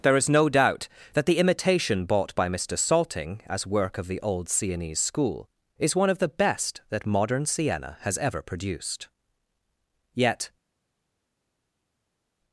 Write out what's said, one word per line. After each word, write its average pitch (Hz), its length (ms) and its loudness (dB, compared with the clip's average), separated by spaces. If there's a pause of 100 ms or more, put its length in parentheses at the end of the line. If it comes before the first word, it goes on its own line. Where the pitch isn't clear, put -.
There 135 160 6
is 135 120 2
no 151 200 6
doubt 131 380 2 (260)
that 147 140 2
the 170 100 4
imitation 175 680 2
bought 101 280 0
by 90 160 0
Mister 90 260 -4
Salting 101 720 0
as 95 200 -4
work 98 320 0
of 87 80 -6
the 92 140 -4
old 90 260 -2
Sienese 85 520 -4
school 90 480 -2 (300)
is 151 180 0
one 190 140 4
of 185 80 0
the 175 120 0
best - 600 -2
that 107 160 -4
modern 107 400 0
Siena 85 560 -2
has 92 160 -4
ever 82 240 -4
produced. - 680 -8 (1040)
Yet 120 360 0 (2000)